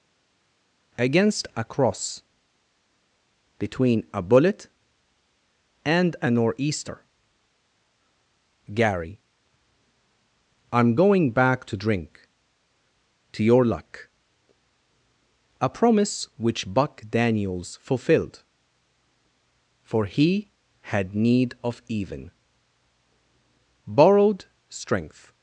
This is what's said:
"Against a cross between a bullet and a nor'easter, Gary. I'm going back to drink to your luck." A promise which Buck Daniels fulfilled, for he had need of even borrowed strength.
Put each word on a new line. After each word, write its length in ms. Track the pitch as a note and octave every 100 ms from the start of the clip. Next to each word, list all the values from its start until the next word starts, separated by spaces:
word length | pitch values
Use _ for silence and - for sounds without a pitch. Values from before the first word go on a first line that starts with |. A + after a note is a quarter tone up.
| _ _ _ _ _ _ _ _ _ -
"Against 480 | B2+ D#3 G#3 - - -
a 80 |
cross 560 | A2 - B2 - - - _ _ _ _ _ _ _ _ _ _ _ _ _ _
between 460 | G#2 - B2+ A2+ -
a 80 | G2+
bullet 480 | F2+ B2 F3 G#3 - _ _ _ _ _ _ _ _ _ _ _
and 320 | D3 E3+ F3+ -
a 80 | C#3+
nor'easter, 760 | A#2+ A2+ - D3 D3 - - _ _ _ _ _ _ _ _ _ _ _ _ _ _ _ _ -
Gary. 440 | G#2 A2 F#2 E2+ G2+ _ _ _ _ _ _ _ _ _ _ _ _ _ _ _
I'm 280 | A#2 A#2+
going 340 | A#2 G3 G3 C#3+
back 360 | A2+ B2+ B2+
to 120 | - G2
drink 500 | G#2 G2+ D#2 _ _ _ _ _ _ _ _ _ _ _ _
to 100 | -
your 240 | A2 B2 A#2+
luck." 420 | E2+ - - - _ _ _ _ _ _ _ _ _ _ _ _ _ _ _
A 80 | B2+
promise 580 | - A#3 G#3 - - - -
which 360 | A2+ A#2 F#2+
Buck 300 | G2 C#3+ - A2
Daniels 680 | A#2 A#2 A2 G2 F2+ F2 -
fulfilled, 600 | - B2+ - D3+ E2 - _ _ _ _ _ _ _ _ _ _ _ _ _ _
for 240 | _ A2+ G2+
he 420 | - D#3 G3 - _ _ _ -
had 220 | G#2 F#2+
need 380 | G#2 A#2 B2 B2 -
of 200 | A#2+ A#2 -
even 440 | A2 F#2 D#2 C2 _ _ _ _ _ _ _ _ _ _ _ _ _ _ _ -
borrowed 600 | G#2+ E3+ G3+ G3+ G3 - _ _
strength. 640 | - - G2+ D2+ - - _